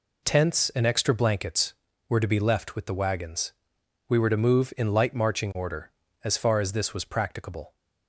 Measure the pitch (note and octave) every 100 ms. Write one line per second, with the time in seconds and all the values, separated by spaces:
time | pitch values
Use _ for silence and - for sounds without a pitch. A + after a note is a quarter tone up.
0 | _ _ - D3 D#3+ - - B2+ A#2 -
1 | - A2+ A#2 G#2 G2 - - _ _ _
2 | _ A#2 G#2 G#2 G#2+ G#2+ - - - F#2
3 | F#2+ F#2+ E2 D#2+ - _ _ _ _ _
4 | _ A#2+ A2+ G#2+ A#2+ B2+ B2+ - A2 G#2+
5 | B2 B2 A2 G#2 G#2 F#2 F2+ D2+ - _
6 | _ _ A2 - A#2 G#2+ G2 G#2+ - F#2+
7 | - A#2+ G#2 - - E2+ D2 _ _ _